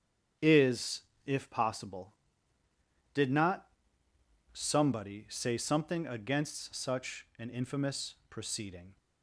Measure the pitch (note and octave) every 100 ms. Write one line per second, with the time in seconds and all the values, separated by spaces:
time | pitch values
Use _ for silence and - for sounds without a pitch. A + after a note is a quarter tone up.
0 | _ _ _ _ D#3 D3+ C3 A#2+ - -
1 | _ _ - C3+ - - A2 G#2+ G2+ F#2
2 | G2 _ _ _ _ _ _ _ _ _
3 | _ - C3+ D3 E3 F#3+ - _ _ _
4 | _ _ _ _ _ - - D3 D3 A2
5 | G2 G2+ - - B2 A#2 - D3+ D#3 E3+
6 | D3 A#2+ G#2 C#3+ D3+ - - - - B2+
7 | - - - - A#2 A#2+ B2+ C#3 C#3 C3+
8 | - - _ - G#2 - G2+ F2+ F#2 G2
9 | _ _